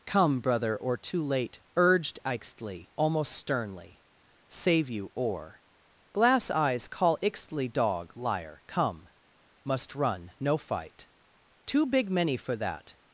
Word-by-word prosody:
"Come, 165 -10 +4
brother, 115 -3 +1
or 125 +3 -2
too 175 +6 -3
late," 135 -5 -2 0.2
urged 180 -2 +5
Ixtli, 110 -7 -6
almost 155 -1 +1
sternly. 100 -11 -5 0.4
"Save 165 -5 +2
you, 105 -5 -6
or - - -4 0.5
Glass 240 +3 +5
eyes 135 -6 +1
call 170 -4 +3
Ixtli 155 -10 -2
dog 85 -5 0
liar. 100 -11 -4
Come; 80 +1 -1 0.5
must 135 -2 -3
run, 105 -11 -1
no 145 +2 +3
fight; - - -7 0.6
too 300 +2 +3
big 260 -5 +2
many 170 -8 +2
for 125 0 -4
that." 110 -2 -6
135 Hz, 130 wpm, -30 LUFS, 110-165 Hz, 0.6 s, urged